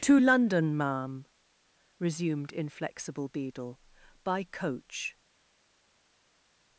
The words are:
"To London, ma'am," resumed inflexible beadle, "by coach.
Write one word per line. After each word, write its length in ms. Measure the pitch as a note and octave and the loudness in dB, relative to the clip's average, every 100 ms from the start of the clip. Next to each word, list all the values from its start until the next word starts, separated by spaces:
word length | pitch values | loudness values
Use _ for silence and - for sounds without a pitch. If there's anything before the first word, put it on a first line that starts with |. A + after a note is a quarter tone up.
"To 180 | - C#4 | 6 6
London, 600 | B3+ B3+ A#3 F3+ D#3+ D3+ | 8 6 4 4 2 2
ma'am," 500 | C#3+ C3+ C3 C3+ C3+ _ _ _ _ _ _ _ | 0 -2 -4 -10 -14 _ _ _ _ _ _ _
resumed 540 | F3 D#3+ E3+ D3+ C#3+ | -4 -2 -2 -2 -6
inflexible 760 | - D3+ - E3 - - D3 C#3 | -6 -8 -6 -10 -8 -12 -8 -8
beadle, 500 | D3 C3+ C3+ B2 B2 _ _ - _ | -6 -8 -8 -12 -12 _ _ -20 _
"by 200 | F#3+ F#3 | -6 -4
coach. 720 | F#3+ - F#3 B2+ _ - - _ _ _ _ _ _ _ _ _ _ _ _ _ _ _ _ | -6 -6 -6 -6 _ -12 -12 _ _ _ _ _ _ _ _ _ _ _ _ _ _ _ _